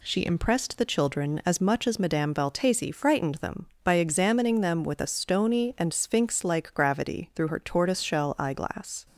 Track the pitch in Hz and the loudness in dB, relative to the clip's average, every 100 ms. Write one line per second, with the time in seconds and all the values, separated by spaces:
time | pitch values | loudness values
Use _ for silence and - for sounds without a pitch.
0 | - 180 - 170 - 254 - - 233 - | -2 -2 0 0 2 0 -2 -4 -2 0
1 | 143 143 143 151 - 175 185 233 - 220 | 0 0 -2 -2 0 2 2 2 0 0
2 | 180 156 147 147 143 - 262 233 - - | 0 0 0 0 -2 2 2 2 -4 -2
3 | 277 302 156 147 - - - _ - 175 | 2 2 0 -2 -6 -8 -14 _ 2 2
4 | 165 151 190 240 233 226 185 165 147 147 | 2 2 2 2 2 2 2 0 -2 -4
5 | - - - 190 220 240 240 - 170 - | -4 -4 0 2 2 2 -2 -2 -2 -2
6 | - 226 233 - 180 165 - - 143 143 | 0 2 2 0 0 -2 -2 0 2 2
7 | - - 170 - 160 - - 175 175 185 | -2 -6 -8 -2 -2 -2 -2 0 2 0
8 | - 156 147 - 139 139 - - - - | 0 0 0 -2 -4 -4 -6 -6 -10 -14
9 | - | -14